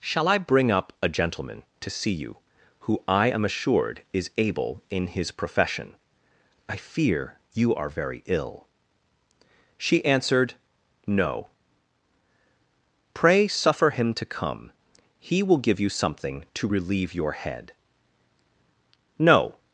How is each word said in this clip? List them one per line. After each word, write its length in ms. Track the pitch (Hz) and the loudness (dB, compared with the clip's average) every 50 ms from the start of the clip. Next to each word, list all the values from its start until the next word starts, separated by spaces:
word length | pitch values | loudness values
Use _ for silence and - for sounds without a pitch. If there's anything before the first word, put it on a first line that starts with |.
| - | -8
'Shall 240 | - - 165 165 | -2 -2 0 2
I 120 | 185 202 202 | 2 0 0
bring 320 | 180 - 131 135 131 120 | 2 4 4 4 6 6
up 200 | 101 92 - - _ _ | 4 2 0 -2 _ _
a 80 | - 87 | -2 -2
gentleman 540 | 78 - 85 85 - - 69 64 53 55 - _ _ _ | 2 0 0 0 -2 -6 -10 -10 -10 -14 -16 _ _ _
to 100 | - - | -12 -10
see 200 | - - - 113 | -10 -4 -2 -2
you 260 | 95 80 67 57 52 - _ _ _ _ _ _ _ _ - | -2 -2 -6 -10 -12 -18 _ _ _ _ _ _ _ _ -2
who 180 | - 110 - - | -2 -2 -2 0
I 200 | - 95 98 110 | 0 2 2 2
am 180 | 123 123 110 104 | 2 0 0 -2
assured 580 | 98 - - - 143 120 85 62 55 - - _ _ - | -2 -2 -2 0 2 2 2 2 0 -6 -10 _ _ -4
is 180 | 95 87 - _ | -4 -4 -2 _
able 440 | - 110 107 - - 60 58 65 - _ _ | -2 -2 0 -2 -2 -4 -4 -6 -10 _ _
in 180 | 98 92 92 | -4 -4 -4
his 220 | 90 - 95 85 - | -4 -4 -4 -6 -6
profession? 640 | - - - 87 - 104 87 - - - 62 - - _ _ _ _ _ _ _ _ _ _ _ _ _ _ - | -6 -8 -8 -2 0 0 0 0 -2 -10 -10 -14 -18 _ _ _ _ _ _ _ _ _ _ _ _ _ _ -10
I 80 | 101 | -10
fear 580 | - - - - 165 160 120 85 73 65 - - _ _ _ | -10 -10 -6 0 2 2 2 2 0 -2 -8 -14 _ _ _
you 240 | _ 113 120 117 - | _ 0 2 2 2
are 140 | - 73 73 | 0 -2 -6
very 340 | 78 82 76 65 64 - _ | -4 -4 -6 -6 -6 -10 _
ill.' 400 | - 92 80 69 60 - - _ _ _ _ _ _ _ _ _ _ _ _ _ _ _ _ _ _ _ _ _ _ _ | -2 -2 -2 -2 -4 -10 -14 _ _ _ _ _ _ _ _ _ _ _ _ _ _ _ _ _ _ _ _ _ _ _
She 260 | _ - - 175 170 - | _ 0 2 2 2 4
answered, 480 | 151 139 131 - - 139 127 127 123 - _ _ _ _ _ _ _ _ _ _ | 2 2 2 2 2 2 2 2 0 -2 _ _ _ _ _ _ _ _ _ _
'no!' 420 | - 101 98 90 76 62 55 - - _ _ _ _ _ _ _ _ _ _ _ _ _ _ _ _ _ _ _ _ _ _ _ _ _ _ _ _ _ _ _ _ _ | -2 0 2 2 0 -2 -6 -8 -12 _ _ _ _ _ _ _ _ _ _ _ _ _ _ _ _ _ _ _ _ _ _ _ _ _ _ _ _ _ _ _ _ _
'Pray 320 | - - 165 185 202 208 | 2 4 4 6 4 2
suffer 420 | 202 - - - 160 151 - 165 151 | 0 -2 0 0 0 2 4 2 2
him 240 | - - 117 117 | 2 2 0 0
to 140 | 110 - - | 0 -4 -8
come; 440 | _ - - - 73 60 55 57 - _ _ _ _ _ - _ _ _ _ | _ -6 -4 -4 -4 -4 -6 -12 -20 _ _ _ _ _ -20 _ _ _ _
he 240 | - - 165 185 | -4 -2 0 0
will 140 | 202 190 180 | 4 4 2
give 240 | 139 120 117 101 95 | 4 4 0 0 2
you 80 | 101 98 | 0 -2
something 560 | - - - 85 73 - - 69 67 69 - _ | -2 -2 -2 -2 -2 -4 -8 -8 -8 -8 -14 _
to 160 | _ - - | _ -4 -2
relieve 480 | 101 101 98 87 87 101 95 90 85 - | 0 0 -2 0 -2 -2 -2 -2 -4 -4
your 160 | 85 78 76 | -4 -4 -4
head.' 400 | - - - 78 64 60 - - - _ _ _ _ _ _ _ _ _ _ _ _ _ _ _ _ _ _ _ _ _ _ _ _ _ _ _ _ | -4 -6 -8 -8 -8 -8 -14 -18 -20 _ _ _ _ _ _ _ _ _ _ _ _ _ _ _ _ _ _ _ _ _ _ _ _ _ _ _ _
'No!' 380 | - 156 170 151 95 64 53 - _ _ _ | 2 4 6 6 6 4 0 -8 _ _ _